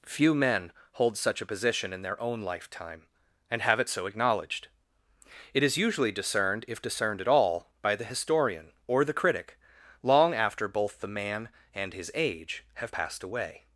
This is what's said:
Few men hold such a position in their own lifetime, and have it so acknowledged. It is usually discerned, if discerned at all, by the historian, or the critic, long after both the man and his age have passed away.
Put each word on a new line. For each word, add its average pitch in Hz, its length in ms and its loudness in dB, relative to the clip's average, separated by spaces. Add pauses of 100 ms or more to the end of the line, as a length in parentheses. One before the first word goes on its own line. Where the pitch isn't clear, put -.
Few 160 300 2
men 120 380 2 (220)
hold 117 240 4
such - 240 0
a 104 40 -6
position 101 500 -2
in 92 80 -8
their 95 200 -6
own 120 200 -4
lifetime, 85 680 -10 (420)
and 117 120 -2
have 117 180 4
it - 100 0
so 92 160 -4
acknowledged. 104 640 0 (880)
It 135 80 2
is 143 160 2
usually 160 340 0
discerned, 101 560 -2
if 113 140 -8
discerned 107 400 -2
at 98 60 -2
all, 101 420 4 (120)
by 104 140 2
the 113 80 -8
historian, 123 680 0 (160)
or 127 160 4
the 151 100 0
critic, - 440 0 (440)
long 151 320 6
after 107 340 0
both 104 320 -2
the - 80 -6
man 104 420 -6 (240)
and 98 200 -6
his 90 200 -8
age 92 500 -4 (120)
have - 180 -8
passed - 320 -6
away. 95 420 -6 (100)